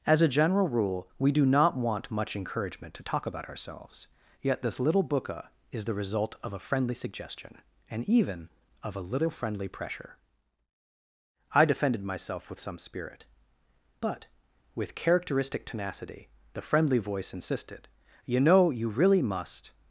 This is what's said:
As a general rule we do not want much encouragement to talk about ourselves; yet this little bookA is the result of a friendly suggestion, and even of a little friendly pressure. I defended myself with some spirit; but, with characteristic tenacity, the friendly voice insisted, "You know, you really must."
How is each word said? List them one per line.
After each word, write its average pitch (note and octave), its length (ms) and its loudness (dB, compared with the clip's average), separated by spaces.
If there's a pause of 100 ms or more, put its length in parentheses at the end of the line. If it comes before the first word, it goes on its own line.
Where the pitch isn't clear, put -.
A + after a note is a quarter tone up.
As D#3 160 6
a E3 60 6
general E3 400 2
rule G2+ 400 0 (120)
we C3+ 120 4
do C#3+ 140 4
not C#3 320 4
want A2+ 340 -2
much G#2+ 240 -2
encouragement F#2+ 600 -6
to - 80 -14
talk - 220 -4
about - 220 -6
ourselves; - 600 -12 (340)
yet C3 220 0
this A#2 160 -2
little E3 240 2
bookA B2+ 480 -4 (200)
is A2 140 -6
the A2 80 -2
result G#2 480 -2
of G2+ 120 -6
a G2 140 -10
friendly B2+ 280 0
suggestion, - 640 -10 (280)
and A#2 220 -4
even G#2+ 400 2 (320)
of G2+ 140 -6
a F#2 120 -6
little C3+ 220 0
friendly G#2 380 -4
pressure. - 500 -10 (1300)
I D3 140 6
defended C3 380 0
myself F#2+ 460 -6
with F#2+ 100 -10
some F2+ 200 -8
spirit; - 460 -10 (760)
but, - 260 -4 (480)
with G#2+ 220 -6
characteristic D3 720 0
tenacity, G2 600 -8 (240)
the A2+ 100 -8
friendly D3+ 340 4
voice G2 340 -2
insisted, - 560 -6 (380)
"You B2 140 2
know, F3 320 8
you A2+ 180 -2
really F3 320 4
must." F#2+ 500 -4 (180)